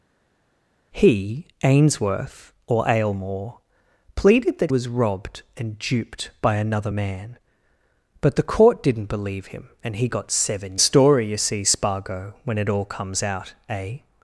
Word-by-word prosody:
He, 110 - +2 0.2
Ainsworth, 135 -5 +2 0.2
or 115 -2 0
Aylmore, 100 -1 -2 0.6
pleaded 245 - +4
that 170 -6 0
was 125 -4 -1
robbed 110 -5 -3
and 110 -4 -9
duped 115 0 -4
by 105 - +2
another 105 0 -2
man, 105 +3 -7 0.8
but - - +2
the - - +3
court 230 +2 +5
didn't 120 -9 -1
believe 100 -2 -7
him, 125 - -16
and 115 -3 -7
he 125 +3 -1
got - - -6
seven 95 -2 -1
story 135 +3 +6
you 105 - -5
see, 105 -1 -1
Spargo, 95 0 0
when 115 -3 -4
it 105 0 -2
all 100 -1 -1
comes 95 -2 -5
out, 100 -1 -6 0.2
eh?" 100 +4 -8
105 Hz, 140 wpm, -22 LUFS, 100-125 Hz, 0.8 s, story